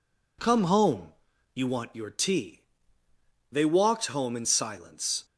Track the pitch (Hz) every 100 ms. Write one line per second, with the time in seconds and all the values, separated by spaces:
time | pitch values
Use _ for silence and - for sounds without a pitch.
0 | _ _ _ _ 226 240 170 202 208 104
1 | 80 _ _ _ _ 127 131 123 117 113
2 | 104 - - 185 98 _ _ _ _ _
3 | _ _ _ _ _ 139 156 175 214 226
4 | - 135 127 120 113 - 117 98 - -
5 | - - -